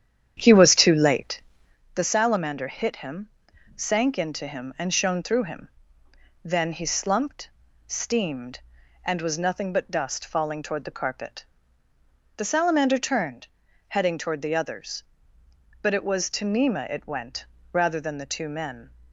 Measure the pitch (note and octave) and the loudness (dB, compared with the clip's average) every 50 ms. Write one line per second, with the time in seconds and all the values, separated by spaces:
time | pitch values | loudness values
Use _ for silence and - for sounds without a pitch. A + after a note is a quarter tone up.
0 | _ _ _ _ _ _ _ - - A#3 A3 G3 F3+ D#3+ - - - F#3+ E3 D3+ | _ _ _ _ _ _ _ 6 8 10 12 12 12 10 8 6 6 6 6 6
1 | D3+ D3 C3 - - _ - - - - _ _ - _ _ _ _ _ - - | 6 4 4 2 -2 _ -14 -14 -14 -20 _ _ -20 _ _ _ _ _ -6 -4
2 | F3 - - G#3+ A3 A#3+ A3 F#3 E3 D3+ D3 D3 C3 C3 - - A3+ A3 - - | -2 0 2 2 2 2 2 0 -2 -4 -4 -6 -8 -8 -6 -4 -4 -4 -4 -6
3 | - C3 D3+ F#3 G#3+ - _ _ _ _ _ - - - - - - - A3 G#3+ | -12 -10 -10 -10 -12 -14 _ _ _ _ _ -20 -20 -20 -12 -10 -4 -2 0 2
4 | A#3+ C4+ C4+ F#3+ E3 D#3 C#3+ - D#3 C#3 C#3 C3 B2+ C3 - - E3+ F#3 F3 - | 2 0 0 -2 -4 -4 -6 -8 -10 -10 -10 -10 -12 -12 -8 -6 -4 -2 0 0
5 | - F#3+ F3+ F3+ F3 - A3 B3 A3 D#3+ C#3 - - - _ - - _ - - | 0 0 -2 -2 -2 0 0 0 0 -4 -8 -14 -16 -20 _ -20 -20 _ -20 -20
6 | - - - - - - _ _ - E3+ F3 F3 D#3+ E3 D#3+ - E3+ - - - | -20 -20 -20 -20 -20 -20 _ _ -6 -2 0 0 0 0 -2 -4 -6 -4 -4 -4
7 | - G3 G3 A3 C#4+ C#4+ - - - - _ _ - _ _ _ _ - - - | 0 0 0 0 0 -4 -8 -16 -20 -20 _ _ -20 _ _ _ _ -10 -10 -10
8 | - - A#3+ A#3 G3+ D#3+ C#3 B2+ B2 B2 - - - - - - - _ _ _ | -4 -2 -2 0 0 -2 -6 -8 -10 -12 -16 -18 -20 -20 -20 -20 -20 _ _ _
9 | - F3+ F#3 E3+ D#3+ E3 D3+ E3 F3 F#3 F3+ - G3+ F#3 F3+ F#3+ - - F3 E3 | -6 -4 -4 -2 -2 -4 -4 0 -2 -2 -2 -2 -6 -2 -2 -2 -2 -2 -4 -4
10 | C#3 C3 - - - - - E3 D#3 D3+ D3+ D3+ D3 - D#3 D3+ B2+ - - - | -4 -4 -8 -10 -10 -4 -2 -2 -2 -2 -4 -8 -6 -6 -6 -6 -6 -10 -8 -6
11 | - C3 B2+ - A#2 - _ - - _ _ _ _ _ _ _ _ _ _ _ | -6 -6 -6 -6 -12 -12 _ -18 -20 _ _ _ _ _ _ _ _ _ _ _
12 | _ _ _ _ _ _ _ - G#3+ - - D#4 E4+ F4 E4 D4 C#4 C4 C4+ B3+ | _ _ _ _ _ _ _ -8 -4 0 0 2 2 4 4 4 4 4 2 0
13 | - - C#4 A3+ F3 C#3+ A#2+ A#2 - _ _ _ _ _ _ _ _ _ - G3+ | 0 0 0 0 -2 -2 -6 -14 -20 _ _ _ _ _ _ _ _ _ -2 0
14 | F#3 F3+ E3+ D#3+ - E3 D#3+ C#3+ D3 D3+ D#3+ D#3+ D#3+ - A2+ G2 - - - - | 0 0 -2 -2 -4 -6 -4 -4 -4 -2 -2 -2 -2 -4 -8 -12 -12 -12 -12 -12
15 | _ _ _ _ _ - - - - - - _ _ _ - - - G#3 G3 G3+ | _ _ _ _ _ -20 -20 -20 -20 -20 -20 _ _ _ -20 -4 -2 -2 -2 0
16 | - G3 G3 F#3 F3 - - - - G2+ G#3 A#3 C4+ C#4 G3 D3 B2 - - C3+ | -2 -2 -2 -2 -2 -4 -6 -4 -2 0 0 2 2 2 0 -2 -4 -6 -8 -8
17 | - - D3+ B2+ A#2 B2 - - - - - - - - - F3 F3 E3+ D#3+ D#3+ | -8 -8 -8 -8 -8 -8 -12 -14 -14 -14 -20 -20 -20 -4 0 0 0 2 0 -2
18 | D3 D#3+ D3 C#3+ C#3 C3+ - - E3 D3+ D3 D#3 D#3+ C#3+ B2 A#2 A#2 C3+ - - | -6 -6 -6 -6 -8 -8 -8 -8 -6 -6 -6 -6 -8 -8 -10 -14 -18 -20 -20 -20
19 | - - | -20 -20